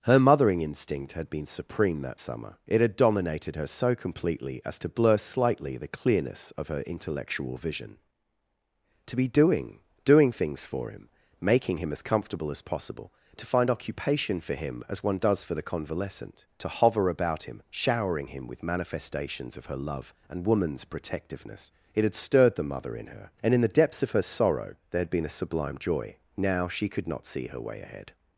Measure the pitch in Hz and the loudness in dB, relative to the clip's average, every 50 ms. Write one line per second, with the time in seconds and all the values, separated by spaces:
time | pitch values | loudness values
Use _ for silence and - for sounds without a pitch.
0 | _ 117 123 135 131 135 143 139 139 107 92 85 80 76 71 - - - 76 69 | _ 8 6 8 10 8 8 8 6 4 4 2 -2 -4 -6 -8 -6 -6 -6 -6
1 | 69 69 - 82 78 - - 78 76 - - - - _ - - 107 95 82 73 | -6 -8 -8 -8 -6 -6 -6 -6 -6 -6 -8 -10 -10 _ 0 0 2 2 2 -2
2 | 69 64 57 - - - 62 57 55 50 - _ _ - 104 110 117 113 98 - | -4 -6 -8 -8 -8 -8 -8 -8 -10 -14 -16 _ _ 2 4 4 4 4 4 4
3 | 131 113 104 101 90 85 78 76 - - 76 82 76 71 - - 127 123 123 - | 4 4 6 2 0 0 -2 -4 -6 -6 -4 -4 -4 -4 -2 0 0 0 0 0
4 | - 90 - - - 85 82 - - 67 65 62 - - - - - 82 - - | -4 -8 -6 -2 -2 -2 -2 -2 -4 -8 -8 -6 -6 -8 -6 -6 -6 -6 0 4
5 | 113 113 107 107 - - - 131 123 120 107 - 78 69 65 60 69 - - - | 6 6 6 4 2 -2 -2 0 0 0 0 -2 -6 -8 -8 -8 -8 -10 -12 -2
6 | - 127 113 90 69 60 50 - - - - - 73 - 78 71 67 - 87 82 | 2 2 2 2 0 -2 -8 -10 -14 -12 -10 -10 -6 -4 -4 -6 -4 -6 -8 -6
7 | - 90 76 71 55 - - - 69 64 64 64 - 80 73 - 60 52 50 _ | -6 -4 -4 -6 -6 -6 -6 -6 -6 -6 -6 -6 -6 -6 -6 -6 -10 -12 -18 _
8 | _ _ _ _ _ _ _ _ _ _ _ _ _ _ _ _ _ _ _ _ | _ _ _ _ _ _ _ _ _ _ _ _ _ _ _ _ _ _ _ _
9 | _ - - 120 131 127 - 147 151 180 156 80 65 57 50 - _ _ _ _ | _ -6 -2 0 0 4 6 6 6 6 6 0 -2 -8 -12 -20 _ _ _ _
10 | _ - 143 156 147 127 113 - 90 76 71 67 - - - 65 60 53 52 50 | _ 8 8 10 8 6 4 0 -2 -2 -2 -6 -8 -6 -6 -6 -6 -6 -10 -14
11 | 50 _ _ _ _ _ _ _ 87 98 120 131 - - 92 78 82 76 73 - | -18 _ _ _ _ _ _ _ 2 4 4 4 2 0 -2 -2 -2 -4 -6 -6
12 | - - 110 107 95 - - 80 78 76 69 - - - 85 73 - - 57 58 | -2 0 0 0 0 -2 -6 -6 -4 -6 -6 -8 -6 -4 -6 -4 -4 -8 -10 -12
13 | 55 - _ _ _ _ - - - - - 123 123 120 120 - - - - - | -12 -16 _ _ _ _ -16 -14 -6 0 2 2 4 2 0 -2 -4 -10 -10 -4
14 | - 147 147 147 - - 98 85 - - 71 71 78 69 62 60 - - 101 - | -2 -2 0 0 0 -2 -2 -4 -2 -6 -6 -4 -4 -6 -6 -8 -8 -8 -8 -4
15 | - 104 98 92 - 107 101 - - - 82 76 - - - 82 76 71 80 87 | -2 -2 0 2 2 2 2 2 -2 -6 -6 -6 -4 -4 -6 -6 -4 -4 -4 -4
16 | 98 98 - - - 50 - - _ _ _ _ - 92 - - 120 117 104 110 | -4 -4 -6 -10 -10 -12 -16 -20 _ _ _ _ -10 -8 0 4 4 4 6 4
17 | 95 90 82 - 90 85 80 78 - - 57 - - _ - - - 131 120 117 | 2 2 0 0 -2 -2 -2 -4 -6 -12 -14 -16 -18 _ -6 -2 0 0 0 0
18 | 107 92 85 73 69 67 65 69 64 60 62 - - 85 87 87 85 - - 76 | 0 -2 -2 -2 -4 -6 -10 -12 -10 -10 -12 -8 -6 -4 -2 -2 -4 -4 -6 -6
19 | - - - 71 73 71 - - 64 60 - 76 - - 73 67 69 76 71 67 | -6 -6 -6 -6 -6 -6 -8 -8 -10 -10 -12 -14 -10 -8 -8 -6 -6 -6 -6 -8
20 | 60 - _ _ _ _ 78 90 87 104 113 107 90 80 71 64 - _ - 78 | -10 -14 _ _ _ _ -10 -4 2 2 4 4 4 0 -2 -6 -10 _ -10 -8
21 | - - - 76 _ _ 73 - - - 52 - - - _ _ _ _ _ 107 | -6 -6 -6 -6 _ _ -14 -12 -12 -16 -16 -14 -16 -18 _ _ _ _ _ 0
22 | 107 107 - - - - - 135 127 120 107 - 76 71 69 65 - 62 57 57 | 0 0 0 -4 -2 4 6 6 6 6 4 0 -4 -4 -6 -6 -6 -8 -8 -8
23 | 55 - 62 55 - - _ _ - 113 123 123 120 107 - 147 160 147 - - | -10 -12 -14 -18 -18 -20 _ _ 2 4 6 6 4 6 6 6 4 4 2 -4
24 | 139 - - 107 90 - - - 117 95 78 60 52 50 50 _ _ _ - 87 | -4 2 2 0 0 0 0 2 2 2 2 0 -4 -10 -14 _ _ _ -2 -2
25 | 90 82 - 85 80 76 - - 90 - 85 80 73 69 69 - - 95 82 67 | 0 0 0 -2 -2 -2 -4 -6 -6 -2 -2 -2 -2 -4 -6 -4 -2 0 0 0
26 | 55 50 - _ _ _ _ - 98 98 92 90 90 90 - - 104 98 - - | -2 -6 -12 _ _ _ _ -2 0 0 2 0 -2 -2 -2 -4 -4 -2 -4 -4
27 | 85 87 76 - - - - 67 64 60 - 60 55 55 53 52 50 50 50 50 | -4 -4 -6 -6 -8 -8 -8 -6 -8 -6 -8 -8 -8 -8 -10 -10 -12 -14 -14 -16
28 | 50 - _ _ _ _ _ | -16 -18 _ _ _ _ _